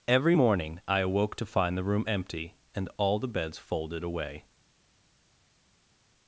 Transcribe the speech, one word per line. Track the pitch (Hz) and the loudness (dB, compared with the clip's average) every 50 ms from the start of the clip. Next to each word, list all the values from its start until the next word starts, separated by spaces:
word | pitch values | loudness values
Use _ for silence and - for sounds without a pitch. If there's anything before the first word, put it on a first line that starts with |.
| _ | _
Every | - 123 131 143 165 | 2 2 4 4 4
morning | 175 156 131 117 104 90 80 78 80 87 _ | 6 6 6 6 4 2 0 -4 -6 -10 _
I | - 98 98 | 0 0 2
awoke | 95 95 95 101 104 104 - | 2 2 2 2 2 0 -2
to | - 110 | -8 -8
find | - - 101 90 87 90 90 | -2 0 0 2 2 0 -2
the | 92 | 0
room | 98 101 104 110 | 0 0 0 0
empty | 110 107 95 90 - - 80 80 85 _ _ _ _ _ | 0 -2 -2 -2 -4 -8 -8 -8 -10 _ _ _ _ _
and | 101 95 82 - - | -8 -8 -6 -4 -2
all | 101 98 104 107 | 0 0 2 0
the | 123 123 | -2 -4
beds | 107 92 82 80 80 - | -4 -4 -4 -4 -8 -12
folded | - - 87 80 80 78 82 82 | -8 -6 -6 -4 -4 -6 -6 -6
away. | 85 87 85 85 76 71 71 76 - _ _ _ _ _ _ _ _ _ _ _ _ _ _ _ _ _ _ _ _ _ _ _ _ _ _ _ _ _ _ _ _ _ _ _ _ | -6 -4 -4 -4 -6 -6 -10 -14 -16 _ _ _ _ _ _ _ _ _ _ _ _ _ _ _ _ _ _ _ _ _ _ _ _ _ _ _ _ _ _ _ _ _ _ _ _